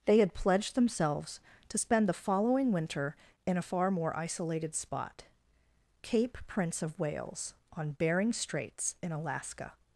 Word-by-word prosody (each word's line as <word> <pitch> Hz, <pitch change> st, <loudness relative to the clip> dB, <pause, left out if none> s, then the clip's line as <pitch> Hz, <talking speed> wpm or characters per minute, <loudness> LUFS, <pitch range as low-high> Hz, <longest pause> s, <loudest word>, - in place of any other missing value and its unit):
They 210 Hz, -, +8 dB
had 200 Hz, -6 st, +6 dB
pledged 195 Hz, +4 st, +2 dB
themselves 185 Hz, -, +2 dB, 0.3 s
to -, -, -4 dB
spend 220 Hz, 0 st, +4 dB
the 175 Hz, -, +3 dB
following 235 Hz, +8 st, +3 dB
winter 160 Hz, -4 st, -1 dB, 0.3 s
in 185 Hz, -1 st, +2 dB
a -, -, +1 dB
far 180 Hz, +2 st, +1 dB
more 165 Hz, -4 st, 0 dB
isolated 160 Hz, 0 st, -3 dB
spot, -, -, -4 dB, 0.8 s
Cape 235 Hz, +1 st, +1 dB
Prince 175 Hz, -5 st, -1 dB
of 160 Hz, -1 st, -5 dB
Wales, 170 Hz, +4 st, -4 dB, 0.2 s
on 155 Hz, -3 st, -4 dB
Bering 170 Hz, +9 st, +2 dB
Straits 215 Hz, -, -2 dB
in 180 Hz, -, -5 dB
Alaska. 155 Hz, 0 st, -5 dB
180 Hz, 145 wpm, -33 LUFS, 160-210 Hz, 0.8 s, They